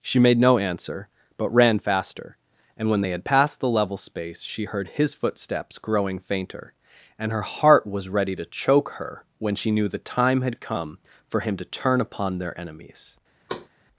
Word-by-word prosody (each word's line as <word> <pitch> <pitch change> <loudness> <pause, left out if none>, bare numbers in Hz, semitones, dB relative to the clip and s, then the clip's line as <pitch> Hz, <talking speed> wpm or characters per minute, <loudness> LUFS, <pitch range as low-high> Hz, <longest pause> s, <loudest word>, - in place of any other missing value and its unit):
She 130 - +1
made 120 -1 +7
no 125 0 +7
answer, 95 -5 -4 0.3
but - - -3
ran 120 -3 +6
faster; 95 -3 -3 0.4
and 110 0 -2
when 105 -2 +2
they 95 -2 -1
had 90 +1 -6
passed 140 +2 +3
the 130 - 0
level 105 -4 0
space 85 -1 -10
she 110 - -6
heard 100 -2 -5
his 150 0 0
footsteps - - -5
growing 100 -4 -1
fainter, 95 -2 -6 0.4
and 110 0 -4
her 110 -1 -2
heart 150 +9 +6
was 100 -1 -6
ready 95 -1 -1
to 85 - -8
choke 140 +1 +2
her - - -10 0.2
when 105 -2 -2
she 110 - -1
knew 105 -1 +2
the - - -6
time 130 +1 +1
had 125 -2 -3
come 80 -2 -6 0.3
for - - +1
him - - -3
to - - -9
turn 130 -1 0
upon 95 -2 -3
their 90 -1 -7
enemies. 85 -1 -14
105 Hz, 185 wpm, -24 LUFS, 95-125 Hz, 0.4 s, made